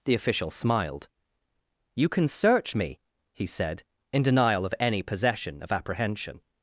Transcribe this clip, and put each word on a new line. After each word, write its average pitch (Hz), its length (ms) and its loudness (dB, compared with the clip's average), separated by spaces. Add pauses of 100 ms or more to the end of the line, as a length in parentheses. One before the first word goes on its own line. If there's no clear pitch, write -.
The 127 100 4
official 104 340 -2
smiled. 90 600 -2 (840)
"You 143 120 2
can 160 220 2
search - 460 2
me!" 80 260 -4 (320)
he 98 140 -4
said, 85 360 -4 (300)
in 139 100 2
denial 117 420 4
of 92 140 -2
any 110 240 0
possession 95 580 -2
of - 120 -6
apprehension. 101 680 -4 (240)